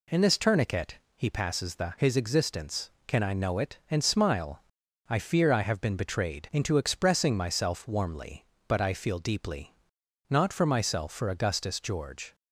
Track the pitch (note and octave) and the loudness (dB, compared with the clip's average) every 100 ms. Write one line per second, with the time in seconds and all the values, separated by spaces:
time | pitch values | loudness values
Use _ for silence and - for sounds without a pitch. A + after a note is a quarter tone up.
0 | _ E3 G3 - A3 G#3+ B2 F2 D#2 - | _ 2 4 4 4 4 2 -2 -4 -12
1 | _ _ A#2+ - F2+ - F2+ - F2 - | _ _ -4 -2 -2 -4 -8 -6 -6 0
2 | C#3 B2+ A2 D3+ - - D2 - - _ | 2 2 2 0 0 -6 -8 -8 -10 _
3 | - A#2+ G2 G2 F#2+ F2+ C#3 - _ D3+ | -2 0 2 0 0 0 -4 -8 _ 0
4 | - G#3 G#3 G#2 D2 D2 _ _ _ _ | 2 2 2 2 -2 -10 _ _ _ _
5 | _ A2+ - E3+ D#3+ A#2 G2 G#2+ A2 F#2+ | _ -4 2 4 6 4 2 0 0 -2
6 | G2+ - F2 C#2+ - D3+ C#3+ D3 - - | -2 -2 -2 -4 -4 -2 2 2 2 2
7 | F#3 F3 D#3 G#2 F2 - F#2 F2+ - G#2 | 2 4 2 0 -2 -2 -2 -4 -2 -2
8 | F#2 D2+ - - _ _ _ G#2+ F#2+ G2 | -2 -4 -10 -14 _ _ _ 0 0 -2
9 | A#2+ F2 E2 G#2 - D2 D2 _ _ _ | -4 -2 -2 -4 -4 -10 -12 _ _ _
10 | _ _ _ C#3 F#3+ - E3 B2+ - F2 | _ _ _ 2 2 2 2 2 0 -2
11 | D2+ - G#2+ F#2 G#2 - G2 - - F2+ | -6 -4 -4 0 -2 0 -4 -6 -6 -6
12 | C#2+ C2 - _ _ | -6 -12 -16 _ _